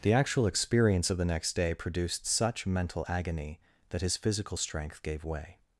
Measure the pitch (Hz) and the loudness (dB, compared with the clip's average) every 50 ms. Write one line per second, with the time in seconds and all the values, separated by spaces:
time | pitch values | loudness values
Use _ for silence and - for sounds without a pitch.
0 | - 101 110 135 139 - - 139 117 95 - - - - - 120 117 107 98 87 | 4 4 4 4 4 2 2 2 2 2 2 0 0 4 4 6 6 6 6 4
1 | 85 - 95 90 87 87 82 80 - - - - 87 82 82 - - 90 85 90 | 2 2 0 2 2 2 0 0 -2 -2 -2 0 0 0 -2 -4 -6 -4 -2 -2
2 | 87 85 - - - - - - 113 110 - - - 95 92 92 90 85 - 87 | -2 -2 -4 -6 -4 -2 0 0 0 0 -2 -2 -2 0 0 0 0 -2 -2 -4
3 | 80 - 87 90 85 90 82 80 73 73 76 - _ _ _ _ _ _ - 87 | -4 -2 -2 -2 -2 -2 -4 -4 -6 -8 -10 -14 _ _ _ _ _ _ -6 -2
4 | 95 90 - - - 113 104 107 101 - 90 - - - - 80 76 78 - - | -2 -2 -2 0 0 0 0 0 -4 -6 -6 -6 -6 -6 -6 -6 -6 -6 -10 -8
5 | - 78 78 76 78 80 80 73 71 - - _ _ _ _ | -8 -6 -6 -6 -6 -6 -6 -6 -8 -14 -20 _ _ _ _